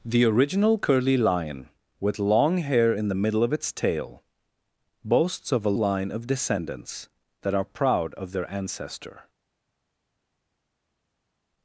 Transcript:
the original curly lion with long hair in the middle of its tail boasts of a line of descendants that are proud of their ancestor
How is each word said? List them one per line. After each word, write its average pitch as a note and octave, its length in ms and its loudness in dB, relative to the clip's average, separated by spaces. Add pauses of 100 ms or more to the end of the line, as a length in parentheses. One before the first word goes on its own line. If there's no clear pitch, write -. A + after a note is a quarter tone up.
the A#2+ 220 4
original F3 540 4
curly C3 360 2
lion E2+ 540 0 (300)
with G2+ 180 -2
long A2+ 400 2
hair C3 340 2
in G#2+ 160 -2
the F#2+ 140 -2
middle A2 220 2
of A#2+ 100 0
its - 180 -6
tail D2 520 -4 (800)
boasts C#3 460 0
of A2+ 120 0
a G2+ 140 0
line G2 340 0
of A#2 160 -6
descendants F2+ 840 -6 (320)
that G2 120 -2
are G2 120 0
proud F#2+ 480 0
of F#2 180 -10
their F#2 180 -4
ancestor - 760 -8 (2500)